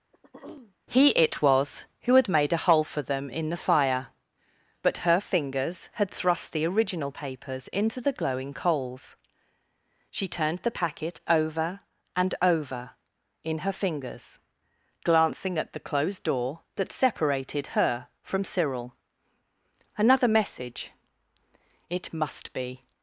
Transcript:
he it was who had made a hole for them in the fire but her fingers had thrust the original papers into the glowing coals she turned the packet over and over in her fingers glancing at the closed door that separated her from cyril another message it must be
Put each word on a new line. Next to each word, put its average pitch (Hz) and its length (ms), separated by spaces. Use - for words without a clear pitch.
he 277 180
it - 340
was 139 420
who 247 140
had 262 120
made 151 240
a 165 140
hole 156 180
for 151 200
them 139 260
in 156 220
the 170 120
fire 135 440
but - 240
her 180 160
fingers 143 720
had 202 160
thrust - 420
the 156 140
original 180 460
papers 135 560
into 220 340
the 277 120
glowing 135 420
coals 131 600
she - 180
turned 170 360
the - 140
packet 165 520
over 160 520
and 180 240
over 143 500
in 160 160
her 185 140
fingers 131 680
glancing 165 560
at - 140
the - 120
closed 160 380
door 135 380
that - 160
separated 143 840
her 127 300
from 190 200
cyril 131 520
another 247 320
message 214 640
it 180 240
must - 360
be 127 300